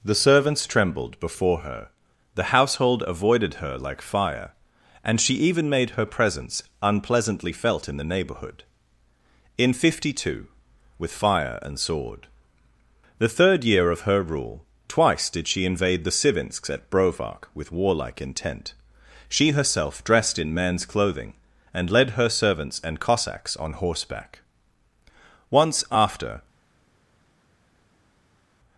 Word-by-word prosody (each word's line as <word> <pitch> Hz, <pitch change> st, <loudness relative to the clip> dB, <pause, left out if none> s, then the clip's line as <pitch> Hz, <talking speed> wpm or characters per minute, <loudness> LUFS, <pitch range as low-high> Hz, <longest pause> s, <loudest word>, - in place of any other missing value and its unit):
The 105 Hz, +1 st, 0 dB
servants 140 Hz, +6 st, +5 dB
trembled 95 Hz, -, -1 dB
before 90 Hz, -3 st, -1 dB
her; 75 Hz, -7 st, -12 dB, 0.4 s
the -, -, -2 dB
household 125 Hz, -2 st, +3 dB
avoided 100 Hz, +5 st, +1 dB
her 70 Hz, -5 st, -8 dB
like 65 Hz, +1 st, -9 dB
fire, -, -, -3 dB, 0.5 s
and 110 Hz, +1 st, +1 dB
she 130 Hz, +3 st, +4 dB
even 165 Hz, -1 st, +1 dB
made 125 Hz, -4 st, +1 dB
her 110 Hz, -3 st, -2 dB
presence 75 Hz, -, -2 dB, 0.2 s
unpleasantly 105 Hz, +1 st, 0 dB
felt -, -, -2 dB
in 70 Hz, -, -8 dB
the 70 Hz, -, -7 dB
neighborhood. 90 Hz, +3 st, -7 dB, 1.0 s
In 125 Hz, +1 st, +4 dB
fifty 150 Hz, +1 st, 0 dB
two -, -, -6 dB, 0.5 s
WITH -, -, -7 dB
FIRE -, -, 0 dB
AND 70 Hz, 0 st, -10 dB
SWORD. -, -, -5 dB, 0.9 s
the 115 Hz, -, +2 dB
third 175 Hz, +7 st, +5 dB
year 95 Hz, -7 st, +4 dB
of 85 Hz, 0 st, -4 dB
her 100 Hz, 0 st, +2 dB
rule, 80 Hz, -3 st, -8 dB, 0.2 s
twice -, -, +3 dB
did -, -, -6 dB
she 95 Hz, -1 st, +1 dB
invade 90 Hz, -1 st, 0 dB
the -, -, -3 dB
Sivinsks -, -, 0 dB
at -, -, -9 dB
Brovark 95 Hz, -2 st, -1 dB
with -, -, -12 dB
warlike 85 Hz, -9 st, -2 dB
intent; 65 Hz, 0 st, -8 dB, 0.6 s
she 150 Hz, +2 st, +4 dB
herself 140 Hz, -1 st, 0 dB
dressed 110 Hz, -2 st, +3 dB
in 80 Hz, -2 st, -3 dB
man's 90 Hz, +1 st, -1 dB
clothing, 100 Hz, -3 st, -2 dB, 0.4 s
and 90 Hz, 0 st, -3 dB
led 125 Hz, +2 st, +5 dB
her 120 Hz, +1 st, +1 dB
servants 95 Hz, -, 0 dB
and 80 Hz, -1 st, -7 dB
Cossacks 120 Hz, 0 st, -1 dB
on 80 Hz, -1 st, -8 dB
horseback. 85 Hz, -4 st, -6 dB, 1.1 s
Once 150 Hz, +3 st, +5 dB
after 110 Hz, -1 st, 0 dB
100 Hz, 130 wpm, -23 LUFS, 85-125 Hz, 1.1 s, servants